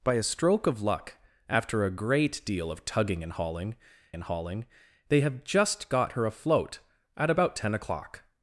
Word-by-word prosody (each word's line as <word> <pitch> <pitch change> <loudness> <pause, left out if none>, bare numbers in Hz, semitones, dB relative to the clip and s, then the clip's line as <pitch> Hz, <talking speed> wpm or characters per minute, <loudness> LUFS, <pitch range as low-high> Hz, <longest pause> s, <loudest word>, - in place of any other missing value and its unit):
By 130 -1 +3
a 115 - +1
stroke 180 - +3
of 140 -11 +1
luck, 105 -2 -3 0.3
after 110 -2 +1
a 95 - +1
great 135 +10 +1
deal 90 -6 -3
of 80 0 -11
tugging 100 -6 0
and 80 +1 -9
hauling 85 +6 -5 0.4
and 85 +1 -10
hauling, 85 +6 -5 0.4
they 145 -1 +6
have 140 -2 -1
just 205 +4 +2
got 130 -2 +1
her 115 -3 +1
afloat 110 0 0 0.4
at 155 +3 +1
about 180 +1 +3
ten 110 0 -1
o'clock. 110 - -6
110 Hz, 180 wpm, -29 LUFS, 90-145 Hz, 0.4 s, they